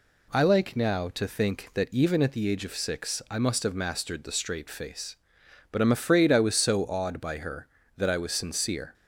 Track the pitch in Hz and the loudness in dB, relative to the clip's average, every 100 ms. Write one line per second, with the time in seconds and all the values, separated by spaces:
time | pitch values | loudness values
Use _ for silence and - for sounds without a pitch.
0 | _ _ _ 127 160 196 185 123 113 92 | _ _ _ 2 4 4 2 0 0 0
1 | 90 - 98 - 104 92 - - 98 120 | -4 -4 -6 0 0 0 -6 -2 0 2
2 | 170 175 135 117 101 98 95 - - 78 | 2 4 2 2 0 -2 -4 -6 -6 -6
3 | - - - 110 123 - 107 92 90 87 | -6 -8 -6 0 0 0 -2 -2 -4 -4
4 | - 82 71 - - 82 76 - 82 - | -6 -8 -6 -6 -4 -8 -8 -12 -12 -10
5 | - - _ _ _ - _ 104 113 120 | -12 -14 _ _ _ -20 _ 2 2 2
6 | - 170 165 123 110 - - 104 90 92 | 4 6 8 6 4 2 2 0 0 -4
7 | 92 85 85 78 82 71 - _ _ - | -4 -6 -8 -6 -8 -10 -14 _ _ -2
8 | 95 87 85 - 85 - - 82 65 _ | 0 0 -2 -4 -4 -4 -4 -4 -8 _